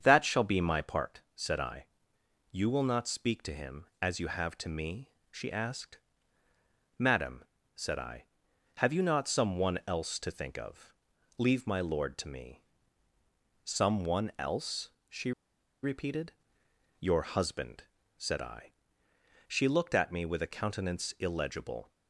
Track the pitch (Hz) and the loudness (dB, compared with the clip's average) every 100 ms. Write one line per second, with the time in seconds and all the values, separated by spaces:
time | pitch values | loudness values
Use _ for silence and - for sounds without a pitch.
0 | 135 147 - 135 104 95 85 78 - 78 | 10 8 8 2 4 4 4 2 0 -2
1 | - - _ - - 71 64 62 - _ | -4 -10 _ -12 -2 -2 -2 -8 -16 _
2 | _ _ _ _ _ 92 107 139 135 120 | _ _ _ _ _ 0 2 2 2 0
3 | - - 120 110 - 73 69 71 - _ | -2 -2 0 0 -4 -6 -8 -10 -16 _
4 | 92 90 82 87 85 - 85 78 78 98 | -2 0 -4 -2 -4 -4 -6 -4 -4 -6
5 | 135 _ _ - 123 104 113 131 - - | -12 _ _ -10 -6 -4 -4 -6 -12 -20
6 | _ _ _ _ _ _ _ _ _ - | _ _ _ _ _ _ _ _ _ 0
7 | 127 110 67 64 - _ _ - - 71 | 2 2 0 -8 -20 _ _ -8 -4 -4
8 | 62 62 _ _ _ _ _ - 123 165 | -4 -12 _ _ _ _ _ 0 2 2
9 | 180 151 131 - 110 90 92 87 - 85 | 2 2 2 2 2 2 2 2 -2 -2
10 | 80 - - - 67 - 53 - - _ | -2 -6 -6 -6 -10 -8 -10 -12 -20 _
11 | _ _ _ - 123 127 110 95 87 76 | _ _ _ 0 2 2 0 -2 0 0
12 | 71 64 - 65 62 - _ _ _ _ | -2 -4 -10 -12 -14 -20 _ _ _ _
13 | _ _ _ _ _ _ - - 98 107 | _ _ _ _ _ _ -8 2 4 4
14 | 85 90 107 - 69 107 - - - _ | 2 0 0 -4 -4 -4 -4 -8 -10 _
15 | _ - 127 120 _ _ _ _ 139 135 | _ -6 -6 -6 _ _ _ _ -4 -4
16 | 139 151 165 _ _ _ _ _ _ _ | -4 -4 -8 _ _ _ _ _ _ _
17 | 90 82 - 101 87 - 62 - - _ | 4 4 4 0 0 -2 -10 -12 -20 _
18 | _ _ - 76 60 57 - _ _ _ | _ _ -4 -4 -4 -10 -18 _ _ _
19 | _ _ _ - _ - 135 160 170 98 | _ _ _ -20 _ 2 4 4 4 2
20 | 82 87 85 82 82 - 107 101 95 90 | 2 -2 -2 -2 -2 -2 -4 -2 -2 -2
21 | - - 92 85 71 - 64 58 - _ | -6 -4 -2 0 -4 -6 -8 -10 -10 _